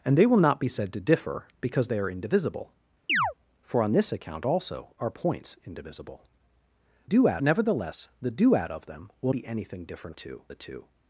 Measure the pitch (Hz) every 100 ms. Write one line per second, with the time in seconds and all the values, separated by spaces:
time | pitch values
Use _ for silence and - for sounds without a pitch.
0 | - 139 240 233 156 - 123 - 101 104
1 | 92 - - 71 - _ 123 147 113 107
2 | 98 92 104 190 143 104 - _ _ _
3 | - - 784 539 _ _ _ 127 107 139
4 | 214 98 - 80 113 175 - 69 - _
5 | 117 - 175 - - - - 73 71 73
6 | 69 67 _ _ _ _ _ _ _ _
7 | - 226 208 85 143 170 226 156 82 -
8 | - _ 127 117 254 151 82 80 - 78
9 | 95 _ 131 131 113 113 98 92 82 85
10 | 87 78 60 64 _ - - 65 _ _